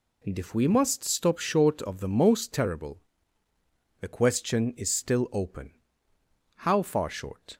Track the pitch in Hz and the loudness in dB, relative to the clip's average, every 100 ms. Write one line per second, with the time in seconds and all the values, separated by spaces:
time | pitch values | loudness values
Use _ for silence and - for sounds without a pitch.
0 | _ _ - 92 90 110 139 233 269 - | _ _ -8 -8 -4 0 4 4 2 -2
1 | - - 175 165 - 160 151 151 101 95 | -4 0 0 0 0 4 4 2 -10 -6
2 | 95 104 185 226 - - 107 80 73 71 | -2 4 4 4 -2 -2 -2 -2 -10 -12
3 | _ _ _ _ _ _ _ _ _ _ | _ _ _ _ _ _ _ _ _ _
4 | 117 - 120 120 - 120 117 - 110 - | -14 2 2 2 -2 0 0 -2 -4 -4
5 | - 123 123 104 90 - 71 _ _ _ | 0 0 0 -2 -4 -8 -16 _ _ _
6 | _ _ _ _ _ _ 170 202 180 107 | _ _ _ _ _ _ 0 2 2 -2
7 | 78 - 71 - - | -4 -6 -12 -14 -20